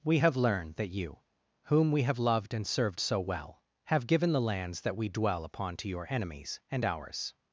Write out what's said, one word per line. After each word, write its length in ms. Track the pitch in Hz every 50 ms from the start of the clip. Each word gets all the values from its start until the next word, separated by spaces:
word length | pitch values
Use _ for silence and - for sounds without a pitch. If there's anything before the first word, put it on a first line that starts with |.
| -
We 160 | 151 165
have 200 | 147 147 170 131
learned 380 | 127 123 117 101 92 85 80 80
that 160 | - 110 92
you, 280 | 90 98 87 76 69 _ _ _ _ _ _ _ _ _ _
whom 280 | - 147 156 160 156
we 120 | 147 151 123
have 160 | 131 131 120
loved 340 | 120 117 113 113 104 - 120
and 120 | 110 104
served 360 | - - - 120 104 87 -
so 180 | - - - 98
well, 420 | 90 92 90 78 - - - _ _ _ _ _ _
have 220 | - 160 143 120
given 240 | 117 160 156 165 175
the 100 | 156 135
lands 400 | 120 110 101 95 90 87 90 -
that 140 | - 113 95
we 140 | 104 113 104
dwell 340 | 90 110 107 104 92 85 -
upon 320 | - - - 101 92 90
to 120 | - - 101
your 180 | 92 87 85 -
enemies 520 | 135 123 101 85 76 71 71 - - - _ _
and 160 | 139 127 113
ours. 480 | 98 85 80 69 - - - - - _ _ _ _